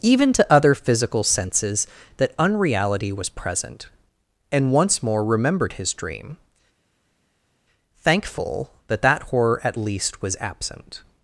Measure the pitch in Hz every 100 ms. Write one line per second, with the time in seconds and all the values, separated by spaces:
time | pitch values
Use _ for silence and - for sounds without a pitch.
0 | 220 254 277 247 - 147 147 139 - 117
1 | 117 113 101 - 92 - 104 104 - -
2 | - - 135 - 175 208 180 101 101 101
3 | 101 98 92 - 92 87 60 - - _
4 | _ _ _ _ _ 143 135 135 196 -
5 | 113 107 107 113 127 185 113 - 92 -
6 | 87 58 110 156 _ _ _ _ _ _
7 | _ _ _ _ _ _ _ _ _ _
8 | 160 180 - - 87 - - _ _ 107
9 | 131 151 - 127 117 113 123 117 107 101
10 | - - 98 98 104 - - - - -
11 | _ _